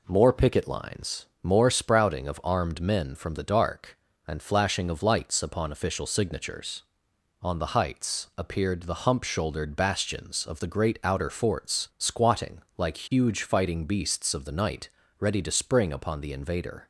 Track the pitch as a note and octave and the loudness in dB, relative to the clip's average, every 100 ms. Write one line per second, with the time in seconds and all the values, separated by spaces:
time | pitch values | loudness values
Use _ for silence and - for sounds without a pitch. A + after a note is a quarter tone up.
0 | - F#2 B2 - B2+ G#2 - C2+ - - | 2 6 6 8 4 4 0 -8 -8 -10
1 | - - - _ E2+ G2 B2 - - A2 | -10 -10 -12 _ 2 6 6 4 4 4
2 | G#2 C#2+ C#2 C#2+ - F2+ E2+ D#2+ F2 G#2 | 4 0 -6 -6 0 0 0 -2 0 0
3 | C#2+ C2+ E2+ D#2 - G#2+ F#2+ - - - | -2 -6 -8 -6 2 2 2 -2 -18 -20
4 | _ _ - D2+ - G#2 G2+ - F2 D#2+ | _ _ -10 -10 0 2 2 0 -2 0
5 | D#2+ G#2+ - - D2 - D#2 D2 F2 - | 2 2 0 -4 -4 -4 -6 -4 -4 -4
6 | C#2+ - G2 - - - - - _ _ | -2 -2 -2 -4 -8 -10 -12 -14 _ _
7 | _ _ _ _ F2+ E2+ D#2+ B2 D#2 - | _ _ _ _ -4 -2 0 0 0 -4
8 | - - - - F#2+ - F#2+ F2+ E2+ E2 | -6 -6 -8 -10 -6 -2 0 -2 -4 -2
9 | - B2+ - - D#2+ D2+ D2+ D2 F#2+ - | 0 0 0 -2 -2 -2 -4 0 0 0
10 | - C#2+ - - - F2 F2 G2 A2 - | -4 -8 -6 -8 -6 -6 -4 2 2 2
11 | F#2 F#2+ D2+ - F#2 D2+ - - - _ | 0 0 -2 0 0 0 -4 -6 -6 _
12 | - - A#2 G#2+ - - _ - E2+ - | -4 2 4 4 -2 -12 _ -4 -4 -4
13 | - C3 B2 G2 - G2+ F#2 E2 D#2 G2+ | 0 2 4 0 0 2 2 -2 -2 -2
14 | D2 - - D#2 C#2 D2+ G2+ C2+ - _ | -2 -4 -4 -4 -4 -2 -2 -4 -14 _
15 | _ _ G2+ G#2 D#2+ - - B2+ F#2 C#2 | _ _ 0 0 -2 -4 2 2 2 -2
16 | - D2+ D2 C2+ C#2+ F2 - - | -6 -6 -6 -8 -4 -4 -4 -10